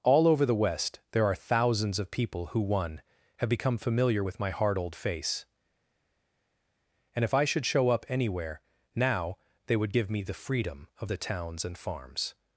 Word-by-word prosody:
All 150 +6 +8
over 150 -3 +6
the 120 - +4
West 105 -1 0
there 110 -1 +4
are 100 -2 +3
thousands 110 -3 +2
of 100 -3 -4
people 95 -8 -3
who 115 - -1
one 95 -7 -1 0.4
have 120 - -1
become 120 +1 +1
familiar 115 -2 +2
with 95 +1 -4
my 100 - -1
hard 100 0 +1
old 90 -3 -4
face, - - -2 1.7
and 120 -1 +2
if 125 - 0
I 140 +2 +6
should 150 -2 +1
show 130 -3 +4
up 115 -2 +2
anywhere 90 - -2 0.3
now 105 -8 +1 0.3
they 115 - +3
would 105 -2 -1
give 110 -3 +2
me 105 -1 -1
the 95 - -6
freedom 110 - -4
of - - -7
the - - -2
towns 85 -1 -4
and 90 0 -7
farms. 70 -8 -5
110 Hz, 180 wpm, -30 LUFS, 90-120 Hz, 1.7 s, All